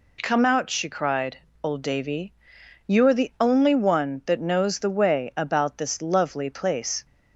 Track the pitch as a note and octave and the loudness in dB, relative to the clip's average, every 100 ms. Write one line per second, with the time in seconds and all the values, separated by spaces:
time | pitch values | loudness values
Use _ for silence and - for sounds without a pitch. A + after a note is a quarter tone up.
0 | _ - - A#3 B3 B3+ - - D#3 - | _ -12 -2 2 4 2 -2 -6 -8 -4
1 | C#3+ C3+ C3 - _ _ D#3 C#3+ C#3 C#3 | -2 -2 -4 -10 _ _ -6 -4 -4 -4
2 | C3+ D3 F#3+ _ _ - - - - G3+ | -4 -8 -8 _ _ -20 -20 -18 0 4
3 | C4 B3 B3+ _ A#3 C4 C#4+ C#4 G3 E3 | 6 4 -2 _ 2 4 4 4 4 2
4 | C#3+ C3+ - E3+ E3 F3+ G3 F#3+ G3+ G3 | 0 -6 -2 -2 0 0 0 -2 -4 0
5 | G3+ C#3+ B2+ - D#3 D#3 D3 - D3 - | 2 2 -2 -6 -2 0 0 -4 -8 -6
6 | D#3+ F#3 E3 D3 C#3 - F#3+ C3+ - - | 0 0 0 -4 -8 -4 -4 -2 -4 -8
7 | - _ _ | -10 _ _